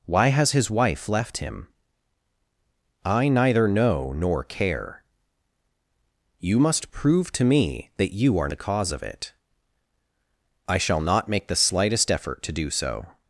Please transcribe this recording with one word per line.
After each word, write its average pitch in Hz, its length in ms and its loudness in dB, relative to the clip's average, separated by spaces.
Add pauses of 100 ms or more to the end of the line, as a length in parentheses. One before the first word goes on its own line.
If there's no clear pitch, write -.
Why 98 240 4
has 139 220 2
his 139 180 2
wife 107 380 0
left 107 300 -4
him?" 95 300 -8 (1400)
"I 117 240 2
neither 123 380 4
know 98 460 2
nor 80 300 -2
care." 80 600 -6 (1400)
"You 98 200 0
must 156 320 0
prove 175 420 0
to - 100 0
me 123 540 2
that 92 160 0
you 107 240 2
are 71 120 -2
the 69 60 -6
cause 101 360 -4
of 69 100 -8
it." - 320 -12 (1300)
"I 90 100 0
shall 80 240 0
not 92 260 2
make 104 200 -2
the 85 80 -2
slightest 104 540 0
effort 78 340 -4
to - 80 -8
do 78 180 -4
so." 62 360 -6 (240)